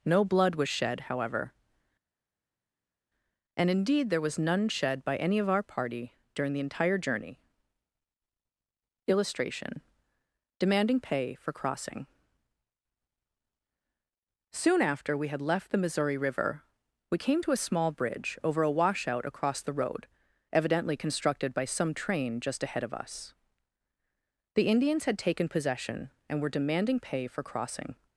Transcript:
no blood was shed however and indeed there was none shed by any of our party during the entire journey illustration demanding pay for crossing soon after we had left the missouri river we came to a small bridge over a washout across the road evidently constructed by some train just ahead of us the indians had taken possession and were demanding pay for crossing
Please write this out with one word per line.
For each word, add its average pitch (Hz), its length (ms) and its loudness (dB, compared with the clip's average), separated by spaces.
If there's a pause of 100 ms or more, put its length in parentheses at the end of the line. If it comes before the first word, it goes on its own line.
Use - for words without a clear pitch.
no 185 220 4
blood 185 300 4
was 147 140 0
shed 120 320 -2
however 123 520 -4 (2000)
and 175 140 4
indeed 220 400 2
there 165 100 2
was 156 160 -2
none 175 300 2
shed 135 380 -2
by 139 120 0
any 190 220 2
of 202 100 0
our 196 140 2
party 120 500 -6 (220)
during 143 180 -2
the 139 120 -2
entire 180 340 0
journey 110 400 -4 (1700)
illustration - 760 0 (760)
demanding 208 400 4
pay 135 360 -2
for - 180 -8
crossing - 540 -6 (2500)
soon 349 300 2
after 147 360 0
we 147 120 -2
had 143 120 -4
left 160 300 -2
the 208 60 2
missouri 151 400 0
river 135 460 -2 (480)
we 175 80 0
came 320 240 2
to 330 100 0
a 254 60 4
small 165 340 0
bridge - 520 -4
over 160 200 2
a 151 80 4
washout 147 560 0
across 139 340 -4
the 147 120 -4
road - 340 -2 (440)
evidently 160 460 2
constructed 143 560 -2
by 131 120 -2
some 160 280 -2
train 127 480 -2
just - 220 -4
ahead 123 200 -4
of 117 100 -6
us - 420 -12 (1200)
the 214 120 4
indians 285 380 2
had 226 140 0
taken 170 280 0
possession 135 600 -4 (180)
and 147 140 -2
were 147 80 -2
demanding 170 500 0
pay 131 280 -4
for 139 160 -8
crossing - 540 -8 (200)